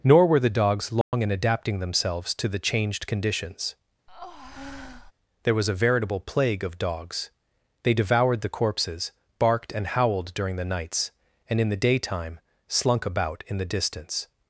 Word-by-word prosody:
Nor 150 +6 +10
were 160 -4 +6
the 125 -2 +3
dogs 105 0 +1
long 115 +2 0
in 105 -2 0
adapting 115 +1 0
themselves 90 -1 0
to - - -1
the 100 -2 -4
changed 105 +1 0
conditions. 110 -1 -3 1.7
There 115 - +3
was 110 -1 +1
a 105 - +1
veritable 105 -2 +2
plague 110 -3 0
of 85 -2 -7
dogs. 85 -2 -4 0.5
They 120 - +4
devoured 120 +2 +3
the - - -3
corpses, 95 -6 -1 0.3
barked 115 0 +2
and 105 -4 -4
howled 95 -6 +1
during 95 -2 -3
the 90 - -4
nights, 90 -3 -2 0.4
and 115 0 +1
in 110 - +2
the 105 - -1
daytime 95 -9 0 0.3
slunk 120 -2 +2
about 85 -4 -3
in 100 - -5
the 95 - -2
distance. 90 - -3
105 Hz, 155 wpm, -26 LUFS, 95-115 Hz, 1.7 s, Nor